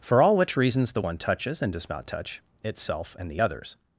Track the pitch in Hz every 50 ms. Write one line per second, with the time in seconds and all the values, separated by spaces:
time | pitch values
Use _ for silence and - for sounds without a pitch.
0 | - - 123 123 147 196 214 185 180 - - 139 127 127 113 131 127 113 - 110
1 | 92 85 85 82 - - 92 - - 123 156 - 139 104 85 85 - - 80 71
2 | - - - - - - - - _ _ _ _ - 110 - - - - 85 76
3 | 85 - - - 90 85 73 85 - - 73 - - - - _ _ _ _